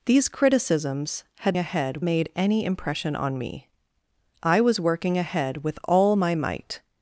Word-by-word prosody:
These 265 +2 +5
criticisms 155 - +1 0.2
had 195 -4 0
ahead 150 -3 -3
made 165 -2 0
any 210 +4 +1
impression 155 -4 -3
on 140 -2 -3
me. 120 - -9 0.7
I 165 +4 +4
was 230 -4 +3
working 170 +2 0
ahead 150 -5 -3
with 155 0 -4
all 195 +4 +5
my 175 -3 +2
might. 150 -4 -5
170 Hz, 145 wpm, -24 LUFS, 150-195 Hz, 0.7 s, These